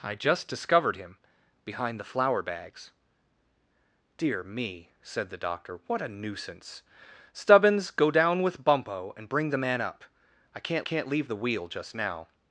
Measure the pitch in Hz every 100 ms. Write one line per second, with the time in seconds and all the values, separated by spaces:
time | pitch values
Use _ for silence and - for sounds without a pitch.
0 | 110 104 139 175 - 120 - 170 135 92
1 | 90 92 _ _ _ _ - 104 120 113
2 | 98 127 131 113 90 85 85 - - _
3 | _ _ _ _ _ _ _ _ _ _
4 | _ - 160 101 90 110 113 87 87 _
5 | - - 95 90 87 87 - 90 - 233
6 | 147 101 107 98 - 87 - - _ -
7 | - - - - - 202 208 208 180 -
8 | 151 151 165 180 185 175 131 143 117 98
9 | 95 - 107 143 156 135 131 123 104 -
10 | - _ _ _ _ 110 - 165 - 160
11 | 135 147 143 104 120 110 87 95 85 113
12 | 104 85 80 _ _